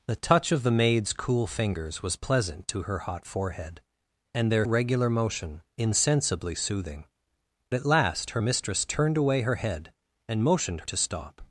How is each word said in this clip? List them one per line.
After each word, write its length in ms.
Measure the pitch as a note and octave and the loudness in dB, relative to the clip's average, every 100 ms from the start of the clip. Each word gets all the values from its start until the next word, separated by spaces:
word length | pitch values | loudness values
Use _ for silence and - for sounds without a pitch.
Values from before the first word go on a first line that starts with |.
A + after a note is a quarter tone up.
| - | -6
The 80 | |
touch 360 | A2+ - E3 - | -6 4 4 4
of 120 | D#3 | 2
the 80 | A#2+ | 4
maid's 420 | A#2 A#2 A#2 G#2 | 4 6 4 0
cool 340 | - - B2 A2+ | -4 0 0 0
fingers 540 | - G#2+ E2+ D#2+ - | -2 -2 -2 -6 -6
was 140 | F#2 | -6
pleasant 520 | - - C3 F#2 D2+ - | -6 0 2 2 -6 -6
to 140 | G2 | -6
her 160 | E2+ F#2+ | -4 -4
hot 260 | - F2 | -4 -8
forehead, 560 | - F#2+ F#2+ F2 E2 E2+ _ _ _ _ _ | -6 -4 -4 -6 -12 -14 _ _ _ _ _
and 180 | A#2+ A2+ | 0 4
their 140 | A2 | 4
regular 480 | A2 A2+ B2 B2+ B2 | 4 2 2 2 2
motion 520 | A2+ A2+ - E2 D#2+ _ - | 2 0 -2 -8 -12 _ -2
insensibly 760 | A2+ G2+ - D3 - F2 F2 | 0 2 4 2 2 -4 -4
soothing, 520 | E2 - G2+ E2+ D2 - _ _ _ _ _ _ | -6 -4 -4 -4 -12 -16 _ _ _ _ _ _
at 120 | B2 C#3 | -4 2
last 460 | D#3 G2 - - | 2 2 -2 -4
her 100 | A#2 | -2
mistress 440 | G#2+ - - F#2+ | 0 0 -2 -4
turned 340 | - - D3+ D#3 | -4 0 0 2
away 240 | C#3 C3+ | 2 2
her 140 | A#2 A#2+ | 0 -2
head 360 | A2 D#2+ D#2+ _ _ _ - | -2 -4 -10 _ _ _ -6
and 160 | A2 | 0
motioned 380 | B2 F3+ - E2 | 2 2 0 -6
to 140 | - - | -6 -4
stop. 460 | - E2+ D#2+ - - | -4 -4 -10 -18 -20